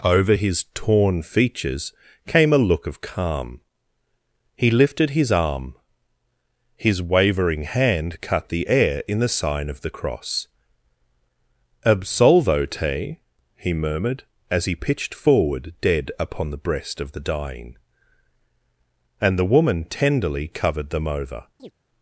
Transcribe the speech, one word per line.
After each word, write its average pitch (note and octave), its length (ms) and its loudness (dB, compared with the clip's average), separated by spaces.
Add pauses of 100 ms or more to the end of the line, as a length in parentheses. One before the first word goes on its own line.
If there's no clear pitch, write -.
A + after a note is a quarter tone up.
Over F#2+ 300 4
his G2 320 0 (100)
torn G2+ 480 2
features D#2+ 680 -2 (340)
came D#3 280 4
a C3 140 4
look E2+ 200 2
of - 160 -10
calm. C#2 580 -6 (960)
He A#2+ 140 2
lifted C#3+ 400 4
his C#3 220 0
arm. C#2+ 420 -2 (1000)
His F#2+ 260 0
wavering F2+ 640 2
hand E2+ 560 -2
cut - 280 -4
the E2+ 200 -2
air F2 400 2
in G#2 100 -2
the A#2+ 100 0
sign D2 400 -2
of C#2+ 120 -10
the - 100 -6
cross. - 600 -8 (1300)
"Absolvo G#2+ 840 4
te," D#2+ 500 -4 (380)
he - 180 -4
murmured D#2+ 520 -2 (260)
as - 160 0
he F2+ 80 -2
pitched - 400 -4
forward D#2+ 680 2
dead D#2 380 0
upon D#2+ 320 -6
the C#2+ 120 -10
breast - 380 -6
of C#2 120 -8
the C#2+ 80 -10
dying. C2+ 560 -8 (1400)
And F#2+ 200 2
the F#2 120 2
woman A#2+ 340 4
tenderly F2 640 -2
covered D2+ 440 -4
them D#2 160 -2
over. C#2 400 -6 (540)